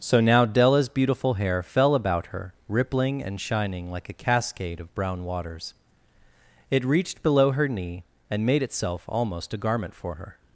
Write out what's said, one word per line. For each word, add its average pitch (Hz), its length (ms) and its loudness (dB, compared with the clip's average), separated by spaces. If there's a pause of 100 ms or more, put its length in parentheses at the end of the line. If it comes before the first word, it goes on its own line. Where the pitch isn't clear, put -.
So 123 160 4
now 117 260 6
Della's 123 440 4
beautiful 131 460 0
hair 92 260 0
fell 139 320 2
about 98 340 0
her, 92 280 -12 (120)
rippling 131 540 -2
and 98 180 -8
shining 95 520 -4
like 90 180 -8
a 101 40 -12
cascade 98 680 -2
of 85 160 -16
brown 92 280 -2
waters. 85 520 -8 (960)
It 135 120 2
reached 151 380 0
below 139 300 4
her 143 160 0
knee 92 380 -6 (220)
and 107 160 -2
made 139 200 2
itself 92 440 -4
almost 104 460 -4
a 104 60 -8
garment 110 360 -4
for 87 200 -8
her. - 220 -16 (180)